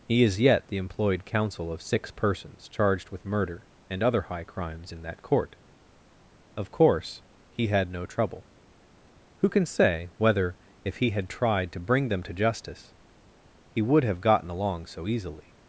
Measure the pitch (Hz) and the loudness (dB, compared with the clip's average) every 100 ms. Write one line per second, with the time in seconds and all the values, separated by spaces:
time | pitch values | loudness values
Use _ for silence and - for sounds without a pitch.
0 | - 117 117 95 131 110 - 98 92 - | 0 4 4 4 4 4 0 -6 -6 0
1 | 104 92 - 110 107 - 85 82 - 110 | 0 0 -2 -2 -2 -4 -8 -8 -4 -4
2 | - - 104 95 - - - - 104 95 | -4 -2 -2 -2 -8 -20 -14 0 2 2
3 | - 95 98 104 90 85 - _ _ 92 | -4 -12 -4 -2 -2 -6 -14 _ _ 0
4 | 117 117 - 87 85 - 85 80 87 82 | 0 0 -4 -10 -8 -8 -8 -8 -14 -12
5 | 82 - - 135 73 - - _ _ - | -12 -12 0 0 0 -12 -20 _ _ -20
6 | - - - - _ - 98 - 160 85 | -20 -20 -20 -20 _ -10 -10 4 6 6
7 | - - - _ - - 113 101 92 90 | -4 -16 -20 _ -14 -4 0 0 0 -6
8 | 90 - 104 - - - _ - _ - | -6 -2 -2 -4 -18 -20 _ -20 _ -20
9 | - - _ _ 196 208 170 - 120 82 | -20 -20 _ _ 2 2 0 2 2 2
10 | 87 - 110 98 90 87 - - 98 - | -6 2 4 4 0 -4 -20 -8 -8 0
11 | 123 101 92 - 117 98 90 90 92 131 | 0 0 -4 -2 2 2 -2 -6 0 0
12 | 135 95 90 90 110 107 - - - - | 2 -2 -4 0 0 0 -12 -16 -18 -20
13 | - - - - - - - 113 107 151 | -20 -20 -20 -20 -20 -20 -6 -2 4 4
14 | 120 90 110 107 82 87 101 85 82 - | 2 0 4 2 2 -4 -4 -4 -10 -8
15 | 87 117 90 78 - - | -4 -4 -4 -12 -18 -20